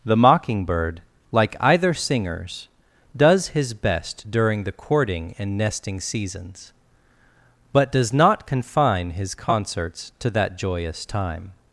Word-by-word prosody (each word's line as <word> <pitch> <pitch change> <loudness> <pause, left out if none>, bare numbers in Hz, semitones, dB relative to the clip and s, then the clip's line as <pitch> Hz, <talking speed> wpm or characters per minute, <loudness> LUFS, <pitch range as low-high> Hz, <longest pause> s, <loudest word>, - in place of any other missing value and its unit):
The 110 -3 +2
mockingbird, 95 - +3 0.3
like 110 -2 +3
either 180 +2 +5
singers, 95 - -4 0.5
does 170 +5 +6
his 140 -7 -2
best 105 - -3
during 110 -1 +1
the 100 - -6
courting 95 - -2
and 100 0 -5
nesting 105 -2 -3
seasons, 95 -2 -7 1.0
but 140 -1 +4
does 125 -3 +1
not 175 +9 +5
confine 125 -8 0
his 95 +2 -6
concerts 85 -6 -4
to - - -1
that 90 - -1
joyous 85 -4 -5
time. 95 -2 -6
105 Hz, 125 wpm, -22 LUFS, 90-130 Hz, 1.0 s, does